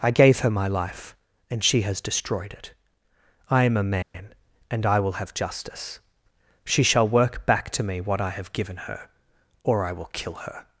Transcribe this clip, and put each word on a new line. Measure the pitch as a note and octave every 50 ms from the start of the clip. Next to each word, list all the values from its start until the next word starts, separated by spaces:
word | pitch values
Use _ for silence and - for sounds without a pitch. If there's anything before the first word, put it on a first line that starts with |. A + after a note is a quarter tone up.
| -
I | A#2+
gave | A#2 - C#3 C3+ C3 -
her | - A#2+
my | G#2+ G2 G2
life, | F#2+ G2 F#2 F2 F2+ - - - - - _ _ _ _ _ _ _
and | B2 A2+ -
she | - - B2
has | G2 G#2 G2 -
destroyed | - G#2+ - - - - A#2+ F#2 F#2 G2+ -
it. | - - - - _ _ _ _ _ _ _ _ _ _ _ _ _ _ _
I | C3+ C3 B2+
am | B2 A#2
a | G#2+ G2
man, | G2 G2 F#2 F2+ _ - F2 G2 G#2 - _ _ _ _ _ _ _
and | B2 A2 G#2
I | G#2 G2+ G#2
will | G2 G2 F2+ -
have | G2+ - -
justice; | - G2 F2+ - - - - - - - - - - _ _ _ _ _ _ _ _ _ _ _ _ _
she | - - -
shall | B2+ - - B2 A2+
work | G#2 A2+ A#2+ B2 A#2+ - - -
back | - A2+ G#2 - -
to | - - G#2+
me | G2+ F#2 F2+
what | F2+ G2+ G2 F#2+
I | G2+ F#2
have | F#2 G#2 F#2 -
given | - A#2 G2+ F#2+ F#2+
her, | F#2 - - G#2 - - _ _ _ _ _ _ _ _ _ _ _ _
or | - A#2 G#2 F#2+
I | F2
will | F2+ E2+ E2 -
kill | - - - F#2 E2+
her." | - - - - - - _ _ _